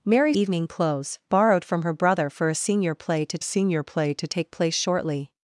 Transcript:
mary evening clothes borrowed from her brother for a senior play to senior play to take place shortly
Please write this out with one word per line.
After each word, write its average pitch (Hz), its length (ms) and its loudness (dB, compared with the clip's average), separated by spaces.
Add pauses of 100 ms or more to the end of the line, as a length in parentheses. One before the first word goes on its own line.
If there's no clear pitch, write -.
mary 269 340 4
evening 185 300 0
clothes 147 520 -4 (100)
borrowed 196 340 4
from 170 200 -2
her 165 100 -2
brother 175 360 0
for 160 200 -2
a 160 60 -2
senior 196 380 0
play 156 320 -2
to 151 160 -8
senior 185 400 0
play 147 340 -2
to 156 140 -8
take - 240 -6
place 165 220 -2
shortly 156 580 -4 (180)